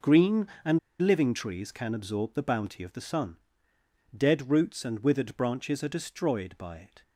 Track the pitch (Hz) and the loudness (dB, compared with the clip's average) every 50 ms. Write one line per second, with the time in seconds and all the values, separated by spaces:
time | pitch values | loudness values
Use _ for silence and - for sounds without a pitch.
0 | - 143 147 165 175 196 214 220 202 - - - _ 160 160 165 _ _ _ - | 6 8 8 8 8 6 2 -2 -2 -4 -10 -8 _ 0 0 0 _ _ _ 0
1 | 180 196 196 160 147 123 117 - - 110 90 90 104 - - - 123 110 113 113 | 2 2 4 4 2 0 0 -2 -4 -8 -6 -6 -8 -10 -10 -8 -6 -6 -6 -6
2 | 101 95 107 101 107 110 _ 147 135 - 123 113 104 101 - - - 90 _ - | -6 -4 -4 -4 -4 -4 _ -6 -2 -2 -2 -2 -2 -6 -8 -12 -14 -12 _ -12
3 | - - - 160 131 87 82 _ _ _ _ _ _ _ _ _ _ _ _ _ | -10 -4 -4 -4 -4 -4 -8 _ _ _ _ _ _ _ _ _ _ _ _ _
4 | _ _ - 107 135 143 156 139 135 127 147 156 170 - - - - 120 113 107 | _ _ -4 2 4 4 4 2 2 2 4 4 4 2 -4 -10 -6 -6 -6 0
5 | 107 143 143 139 127 110 - - 127 120 123 127 - - 147 135 - 143 - 170 | 2 2 2 2 -2 -6 -4 -2 -2 -2 -2 -4 -4 -4 -4 -4 -4 -6 -6 -6
6 | - - _ - 185 156 127 104 92 92 - _ 95 87 85 82 95 _ _ - | -8 -10 _ -2 0 0 0 0 -4 -8 -10 _ -12 -12 -12 -12 -16 _ _ -20
7 | _ _ _ | _ _ _